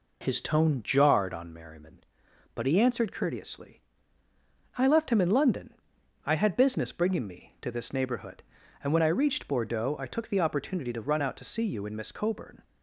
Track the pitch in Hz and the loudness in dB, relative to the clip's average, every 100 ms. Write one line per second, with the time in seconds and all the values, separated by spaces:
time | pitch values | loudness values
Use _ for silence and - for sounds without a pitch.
0 | _ _ - 120 - 151 160 135 - 135 | _ _ -2 -2 0 2 2 0 0 4
1 | 147 117 95 87 85 82 82 80 78 78 | 4 4 2 -6 -10 -14 -16 -16 -18 -20
2 | _ _ _ _ _ - 120 175 247 240 | _ _ _ _ _ -2 2 4 4 2
3 | 214 - 175 117 - - - - _ _ | -2 -2 -4 -4 -10 -14 -16 -20 _ _
4 | _ _ _ _ _ _ _ - 262 311 | _ _ _ _ _ _ _ 0 4 4
5 | - 220 175 233 294 127 - _ _ _ | 4 2 4 4 4 2 -6 _ _ _
6 | _ _ - 156 208 - 269 - 127 - | _ _ -2 0 2 4 2 2 -2 0
7 | 180 180 104 87 - _ 127 117 - 135 | 0 0 -4 -10 -20 _ -6 -4 -4 -2
8 | 127 120 98 - _ _ - _ 143 160 | -2 -4 -8 -16 _ _ -20 _ 0 2
9 | 160 185 294 - - 131 110 113 120 143 | 2 2 0 -2 -2 -2 0 -2 -2 -4
10 | 135 - - 196 160 147 - 190 123 117 | -4 -6 -2 0 0 -2 -4 -4 -4 -4
11 | 117 151 139 - - - 226 113 104 107 | -2 0 0 -4 -6 -2 -2 -2 -4 -6
12 | 110 - 220 208 - - _ _ | -8 -4 -4 -4 -10 -18 _ _